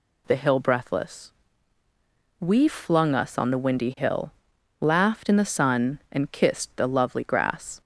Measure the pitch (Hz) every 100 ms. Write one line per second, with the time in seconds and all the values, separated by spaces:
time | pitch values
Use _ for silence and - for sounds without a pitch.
0 | _ _ - 131 147 131 127 123 - 92
1 | - - - _ _ _ _ _ _ _
2 | _ _ _ _ 170 226 302 - - 165
3 | 160 131 - - 123 131 131 127 120 127
4 | 139 - - _ _ _ _ _ 151 165
5 | 202 220 - 208 208 - 139 123 123 147
6 | _ - 143 - 143 - - - 127 131
7 | 127 123 120 104 53 - - -